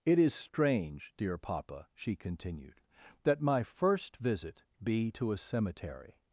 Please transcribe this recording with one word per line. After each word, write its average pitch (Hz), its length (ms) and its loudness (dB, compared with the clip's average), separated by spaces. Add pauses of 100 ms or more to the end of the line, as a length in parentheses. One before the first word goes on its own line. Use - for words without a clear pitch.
'It 165 120 6
is 160 160 6
strange, 104 840 0
dear 92 200 -2
papa,' 73 560 -8
she - 220 -4
continued, 85 680 -8 (420)
'that 147 180 2
my 139 200 2
first - 560 -2
visit 107 460 -4 (180)
be 113 300 0
to 110 240 -4
a 101 40 -2
cemetery. 87 840 -6 (120)